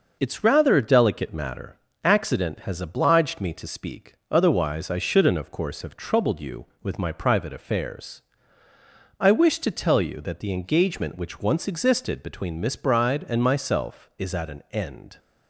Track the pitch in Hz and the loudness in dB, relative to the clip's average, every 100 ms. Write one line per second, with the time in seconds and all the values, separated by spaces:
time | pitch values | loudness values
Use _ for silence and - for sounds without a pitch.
0 | _ _ 127 - 214 285 285 170 110 127 | _ _ -4 2 4 6 6 4 6 6
1 | 117 - - 80 67 62 - _ _ _ | 6 2 -6 -4 -6 -8 -14 _ _ _
2 | 165 208 - 113 87 - - 87 85 120 | 2 2 2 -2 -2 -4 -8 -6 -6 -2
3 | 147 165 156 - 95 - - - 135 - | 4 4 2 -4 -6 -6 -12 -10 -10 -10
4 | - _ _ 165 180 104 76 78 80 90 | -18 _ _ 2 4 2 0 -4 -4 -4
5 | - 196 160 87 71 - 76 - 78 - | 2 4 4 2 -4 -6 -6 -6 -12 -12
6 | - 226 170 78 69 58 - _ 101 92 | -2 0 0 -4 -6 -10 -14 _ -8 -4
7 | 87 80 127 107 80 69 - 101 67 50 | -4 -2 0 0 -2 -14 -4 -4 -4 -10
8 | - - _ _ _ _ _ _ _ _ | -16 -20 _ _ _ _ _ _ _ _
9 | _ _ 196 226 330 - 220 - 170 131 | _ _ 4 6 4 4 -4 -2 2 2
10 | 80 - 76 82 101 92 90 156 190 - | 2 -4 -8 -6 -4 -4 0 2 2 0
11 | 78 87 87 - 101 151 - 165 247 254 | -6 -4 -8 -4 -2 0 -2 0 0 0
12 | - 67 - - 92 80 107 - - 117 | -2 -6 -8 -8 -6 -4 -4 -2 0 2
13 | 120 147 170 117 123 143 - 82 58 - | 0 -2 -2 0 2 0 0 -2 -2 -10
14 | _ - 90 87 78 71 _ 107 82 60 | _ -8 -4 -4 -6 -10 _ -6 -6 -10
15 | 50 - _ _ | -18 -20 _ _